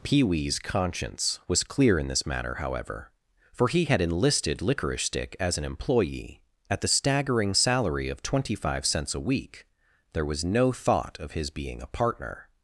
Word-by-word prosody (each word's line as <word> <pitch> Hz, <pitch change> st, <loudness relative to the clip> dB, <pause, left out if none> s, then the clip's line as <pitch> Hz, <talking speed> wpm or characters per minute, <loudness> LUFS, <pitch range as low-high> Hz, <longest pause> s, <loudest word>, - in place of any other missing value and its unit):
Pee 140 Hz, 0 st, +4 dB
wee's 75 Hz, -, 0 dB
conscience 90 Hz, -1 st, -2 dB
was 90 Hz, -, +4 dB
clear 120 Hz, -, +4 dB
in 70 Hz, -, -4 dB
this 65 Hz, -, +1 dB
matter, 60 Hz, -1 st, -4 dB
however, 65 Hz, -1 st, -7 dB, 0.4 s
for 125 Hz, -, +2 dB
he 170 Hz, +3 st, +2 dB
had 125 Hz, -9 st, +3 dB
enlisted 85 Hz, -, +2 dB
Licorice -, -, -1 dB
Stick -, -, -3 dB
as 90 Hz, -2 st, 0 dB
an 75 Hz, -, -5 dB
employee, 70 Hz, -1 st, -2 dB, 0.3 s
at -, -, -2 dB
the -, -, -1 dB
staggering 130 Hz, -8 st, +3 dB
salary 95 Hz, -, +3 dB
of 70 Hz, -, -8 dB
twenty 135 Hz, -6 st, -1 dB
five 70 Hz, -5 st, -4 dB
cents 75 Hz, -, +1 dB
a -, -, -5 dB
week; -, -, -4 dB, 0.5 s
there 80 Hz, -2 st, -1 dB
was 75 Hz, +2 st, -3 dB
no 120 Hz, +8 st, +3 dB
thought 115 Hz, -, 0 dB
of -, -, -11 dB
his 75 Hz, -3 st, -4 dB
being 65 Hz, -6 st, -9 dB
a -, -, -13 dB
partner. -, -, -4 dB
85 Hz, 175 wpm, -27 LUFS, -, 0.5 s, Pee